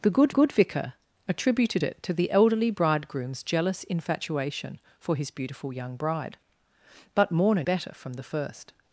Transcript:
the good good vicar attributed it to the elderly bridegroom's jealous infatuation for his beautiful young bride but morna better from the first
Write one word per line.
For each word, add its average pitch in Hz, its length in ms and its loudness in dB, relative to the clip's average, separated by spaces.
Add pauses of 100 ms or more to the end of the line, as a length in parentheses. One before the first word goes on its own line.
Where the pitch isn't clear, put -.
the 214 80 4
good 269 240 4
good 285 240 4
vicar 147 420 2 (340)
attributed 233 540 0
it - 220 -4
to 180 100 -4
the 165 180 0
elderly 220 400 4
bridegroom's 147 720 -2
jealous 175 440 -2
infatuation 151 960 -6 (180)
for 170 160 -2
his 139 160 -6
beautiful 135 400 -8
young 127 240 -10
bride 156 420 -4 (800)
but 202 160 4
morna 180 320 2
better 180 320 -2
from - 200 -12
the 127 100 -10
first - 480 -8 (220)